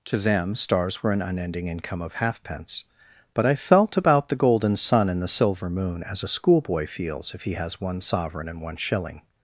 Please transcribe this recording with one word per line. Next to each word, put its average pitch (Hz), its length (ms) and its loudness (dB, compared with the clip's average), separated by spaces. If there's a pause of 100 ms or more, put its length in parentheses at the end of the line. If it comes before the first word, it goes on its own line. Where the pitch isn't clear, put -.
To - 120 -2
them 98 380 0
stars 92 480 0
were 110 80 2
an 101 100 0
unending 90 460 -6
income 85 340 -6
of 82 140 -10
halfpence; - 720 -6 (500)
but 110 100 2
I 131 80 4
felt 190 440 4
about 151 320 4
the 135 60 0
golden 113 400 2
sun 104 340 4
and 90 120 -2
the 90 60 0
silver 95 420 2
moon 87 320 -4
as 95 240 -4
a 92 40 -4
schoolboy 98 600 2
feels 78 460 -6
if 90 100 -14
he 95 100 -4
has 82 280 -6
one 90 180 -4
sovereign 82 480 0
and 82 140 -10
one 80 160 -10
shilling. 82 460 -6 (200)